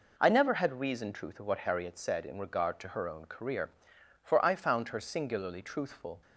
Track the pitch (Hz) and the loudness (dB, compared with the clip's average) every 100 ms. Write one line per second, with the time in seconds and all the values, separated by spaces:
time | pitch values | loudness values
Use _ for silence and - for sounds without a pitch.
0 | _ _ 160 233 285 202 180 127 135 120 | _ _ 6 8 6 4 2 0 -2 0
1 | 104 101 - - 104 98 - 90 87 - | -4 -6 -10 -8 -2 0 2 0 -2 -6
2 | - 87 76 98 98 95 85 87 92 110 | -4 -2 -4 -8 -4 0 0 -2 -8 -4
3 | 87 78 78 - 123 120 80 _ - - | -4 -6 -12 -8 -4 -4 -4 _ -20 -20
4 | - _ - 160 170 185 - 120 113 110 | -20 _ 2 4 4 2 2 2 0 -6
5 | - 170 139 110 92 90 - - 139 - | -4 -6 -2 -4 -4 -8 -6 -6 -6 -8
6 | 87 85 _ | -12 -12 _